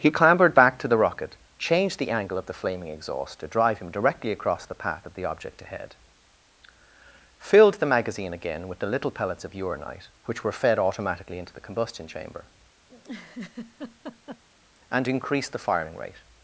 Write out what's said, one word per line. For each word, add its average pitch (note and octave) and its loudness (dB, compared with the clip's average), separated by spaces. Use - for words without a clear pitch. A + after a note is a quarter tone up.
He D#3 6
clambered E3 6
back C3 8
to - -6
the A#2 4
rocket, F2+ 0
changed F3+ 0
the C3+ -4
angle F#2+ -2
of - -10
the - -10
flaming F2+ -6
exhaust, D2 -8
to - -10
drive A2+ 2
him F2 -12
directly A2 0
across - -2
the - -12
path E2 -4
of F2+ -16
the F#2 -8
object - -8
ahead, - -14
filled G3+ 8
the D3 0
magazine G#2 -2
again F2 -6
with F#2 -10
the G2+ -4
little B2+ -2
pellets F#2 -6
of E2+ -12
uranite, F2 -8
which - -6
were G#2 -2
fed A2+ 2
automatically F#2 -4
into F2 -12
the - -18
combustion G#2+ -6
chamber, - -14
and B2+ -2
increased C3 -2
the - -8
firing E2 -2
rate. - -14